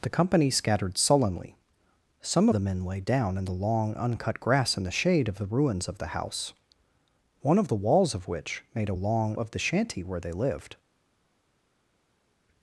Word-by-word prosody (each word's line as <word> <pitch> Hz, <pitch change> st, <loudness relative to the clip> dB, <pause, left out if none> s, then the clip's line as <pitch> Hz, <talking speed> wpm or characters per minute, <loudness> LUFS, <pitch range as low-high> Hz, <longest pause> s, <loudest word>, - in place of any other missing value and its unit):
The -, -, -4 dB
company 165 Hz, -3 st, +3 dB
scattered 105 Hz, -6 st, +1 dB
sullenly. 130 Hz, -, +3 dB, 0.6 s
Some -, -, +4 dB
the 105 Hz, -, 0 dB
men 95 Hz, -1 st, -3 dB
lay 95 Hz, +2 st, -6 dB
down 105 Hz, -2 st, 0 dB
in 95 Hz, -, -4 dB
the 95 Hz, -, -5 dB
long 110 Hz, +3 st, -1 dB
uncut 115 Hz, -2 st, -3 dB
grass 120 Hz, -3 st, +2 dB
in 95 Hz, -, -3 dB
the 90 Hz, -, -6 dB
shade 165 Hz, -, +3 dB
of 100 Hz, -1 st, -5 dB
the 105 Hz, -, -5 dB
ruins 115 Hz, -4 st, 0 dB
of -, -, -8 dB
the -, -, -7 dB
house, -, -, -5 dB, 0.9 s
one 155 Hz, +9 st, +4 dB
of 220 Hz, -, +2 dB
the 115 Hz, -, 0 dB
walls 150 Hz, -, +3 dB
of 95 Hz, -3 st, -8 dB
which -, -, -6 dB
made 105 Hz, -3 st, -3 dB
a -, -, -2 dB
long 110 Hz, +3 st, -1 dB
of 115 Hz, -1 st, -5 dB
the -, -, -6 dB
shanty 180 Hz, -, -1 dB
where 90 Hz, -1 st, -7 dB
they 85 Hz, 0 st, -8 dB
lived. 85 Hz, -, -4 dB
110 Hz, 180 wpm, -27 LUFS, 95-135 Hz, 0.9 s, Some